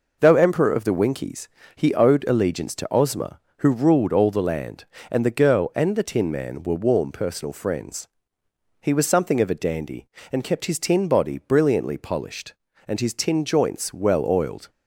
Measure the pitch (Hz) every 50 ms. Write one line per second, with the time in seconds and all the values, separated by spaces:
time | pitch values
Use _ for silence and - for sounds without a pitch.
0 | _ _ _ _ - 156 165 131 170 180 175 170 151 107 - - - 113 92 85
1 | 101 127 135 - - 50 50 - - _ _ _ - - _ - - 151 - -
2 | 117 123 143 143 - - 127 113 101 90 82 - 80 - - - - - - 117
3 | 143 135 - 92 57 50 - _ _ _ _ _ - 143 127 113 135 160 165 143
4 | 110 82 78 95 104 104 101 104 92 87 82 73 65 60 50 - - _ _ -
5 | - - - 123 117 120 113 - 143 143 131 101 87 - _ - 151 185 208 220
6 | 202 - - 123 98 82 76 69 65 62 64 73 85 87 85 85 104 123 123 101
7 | 76 69 - - 104 87 - - - 73 71 - - 98 87 67 50 - - -
8 | - _ _ _ _ _ _ _ _ _ _ _ _ _ _ _ _ 147 143 147
9 | 147 - 180 180 - - 151 123 107 92 90 - - 85 80 80 76 67 64 60
10 | - _ _ - - - - 135 127 - 180 - - - 165 - - - 170 185
11 | 196 165 135 104 76 71 69 67 _ _ 131 147 156 147 117 87 64 65 73 69
12 | - - 90 76 57 50 - - - - _ _ _ _ _ _ _ - 104 101
13 | 120 113 - - - - 165 160 151 - - 151 123 67 - - - - - 85
14 | 98 104 95 80 64 - 92 92 78 62 50 - - _ _ _ _